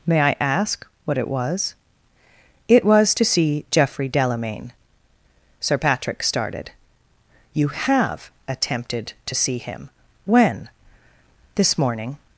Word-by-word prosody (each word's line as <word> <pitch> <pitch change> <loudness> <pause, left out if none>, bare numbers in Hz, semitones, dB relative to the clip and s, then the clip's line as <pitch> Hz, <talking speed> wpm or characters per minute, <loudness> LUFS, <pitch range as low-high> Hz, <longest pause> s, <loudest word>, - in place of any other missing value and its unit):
"May 165 -2 +3
I 145 0 +3
ask 160 +10 -1 0.2
what 145 -4 -2
it 125 - -2
was?" 135 +9 -3 0.9
"It 240 +1 +7
was 215 0 +6
to 230 - +2
see 155 -6 +1
Geoffrey 140 -3 +2
Delamayn." 120 -3 -2 0.9
Sir - - +1
Patrick - - -1
started. - - -2 0.8
"You 145 -1 +1
have 260 - -1 0.2
attempted 120 -3 -4
to 130 - -5
see 130 -1 +1
him! 120 - -11 0.3
When?" 235 +3 +3 0.8
"This 200 -5 +3
morning." 125 -1 -3
145 Hz, 115 wpm, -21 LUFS, 125-195 Hz, 0.9 s, It